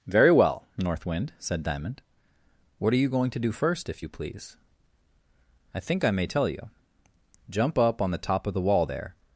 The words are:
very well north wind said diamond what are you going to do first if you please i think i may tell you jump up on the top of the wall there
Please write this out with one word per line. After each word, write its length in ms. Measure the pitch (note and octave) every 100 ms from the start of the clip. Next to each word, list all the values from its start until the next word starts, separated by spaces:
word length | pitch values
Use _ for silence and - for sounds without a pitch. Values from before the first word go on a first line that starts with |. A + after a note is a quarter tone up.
very 260 | - G2+ D3
well 360 | D#3 E2+ C2+ _ -
north 280 | F2+ E2+
wind 280 | F2 E2 D3+ -
said 240 | - E2+
diamond 380 | D#2 D2 E2+ C3+ _ _ _ _ _ _ _ _
what 140 | G#2+
are 40 | B2+
you 120 | C3+
going 220 | B2+ B2+
to 80 | A#2+
do 120 | A2+
first 360 | - D#3+ F3 -
if 160 | -
you 80 | E2
please 480 | - D2+ G#2 - - _ _ _ _ _ _ _ _ _ _ _
i 60 | G2
think 220 | - F3+
i 80 | C3
may 160 | F#2+ F2+
tell 220 | D3 A2+
you 220 | C#2 - _ _ _ _ _ _ _ -
jump 260 | G2+ C3 C3+
up 240 | A#2 -
on 100 | F#2+
the 60 | F2
top 300 | - G2 G#2
of 80 |
the 60 | F#2+
wall 260 | F2+ G2
there 320 | D2+ C2+ - _ _